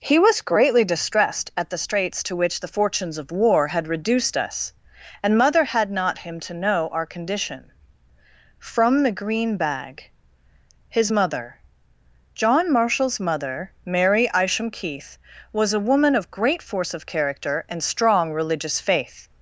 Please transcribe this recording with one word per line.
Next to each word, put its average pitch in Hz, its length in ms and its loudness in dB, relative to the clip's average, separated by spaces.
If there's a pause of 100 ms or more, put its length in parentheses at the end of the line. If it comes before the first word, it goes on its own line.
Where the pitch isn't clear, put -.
He 294 140 4
was 415 240 6
greatly 233 420 4
distressed - 720 -2
at 175 140 -4
the 180 80 -6
straits - 460 -4
to 190 120 -6
which 175 260 0
the 180 60 -10
fortunes 190 520 -2
of 139 100 -12
war 185 380 4
had 160 200 -2
reduced 165 480 -2
us. - 380 -6 (480)
And 214 160 2
Mother 294 260 4
had 220 280 0
not 185 260 -2
him 165 220 -12
to 170 160 -12
know 175 360 -2
our 165 140 -4
condition. 170 680 -8 (880)
From 247 460 2
the 254 80 4
Green 220 460 -2
Bag 139 520 -6 (800)
HIS 226 240 0
MOTHER 151 480 0 (760)
John 294 360 2
Marshall's 247 460 0
mother, 151 540 -4 (120)
Mary 185 480 2
Isham 190 380 0
Keith, - 480 -10 (340)
was 214 220 0
a 208 80 0
woman 285 320 4
of 202 160 0
great 262 320 -2
force - 320 -4
of 160 100 -10
character 147 640 -4
and 170 140 -6
strong 196 480 2
religious 156 480 -2
faith. - 500 -2 (140)